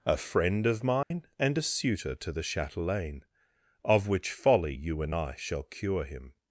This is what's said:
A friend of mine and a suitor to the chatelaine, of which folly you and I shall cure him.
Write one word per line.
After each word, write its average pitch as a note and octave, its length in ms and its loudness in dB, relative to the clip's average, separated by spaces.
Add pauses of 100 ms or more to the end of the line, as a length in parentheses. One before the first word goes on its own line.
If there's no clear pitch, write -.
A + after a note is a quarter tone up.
A D#2 120 2
friend G2 480 0
of A2+ 180 0
mine C3+ 440 -2 (100)
and C#3+ 220 2
a - 20 0
suitor G2 540 0
to - 160 -8
the D#2 100 -4
chatelaine, E2 800 -4 (640)
of G#2 220 6
which G2 240 0
folly F2+ 420 4
you D#2 320 -4
and D2+ 120 -2
I D2+ 240 -2
shall C#2+ 260 -6
cure F#2+ 420 -4
him. C2+ 300 -12 (160)